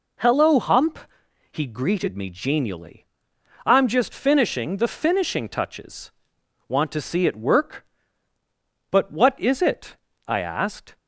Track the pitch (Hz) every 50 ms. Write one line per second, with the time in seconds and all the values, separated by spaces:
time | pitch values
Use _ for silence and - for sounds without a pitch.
0 | _ _ _ _ - 233 254 285 302 320 311 247 - - 165 240 302 320 - -
1 | - _ _ _ _ _ _ _ _ _ _ - 147 123 110 113 127 165 214 185
2 | - 113 92 98 98 95 87 90 - 131 151 156 131 107 92 82 85 - - -
3 | _ _ _ _ _ _ _ _ _ _ - - - - 240 269 269 220 214 254
4 | 220 - - - - 269 302 294 233 - - 127 113 139 190 180 220 233 - -
5 | - 320 359 392 349 - - 151 117 104 - 120 95 - - - - - - -
6 | - - _ _ _ _ _ _ _ _ _ _ _ _ 123 139 156 - - 156
7 | - - - 180 185 156 - 110 110 131 185 277 - - - - _ _ _ _
8 | _ _ _ _ _ _ _ _ _ _ _ _ _ _ _ _ _ _ - 196
9 | 190 - 143 156 220 277 269 - - 233 269 - 359 - - _ - - - _
10 | _ _ _ _ _ - 110 101 87 85 82 101 175 214 - - _ - - _
11 | _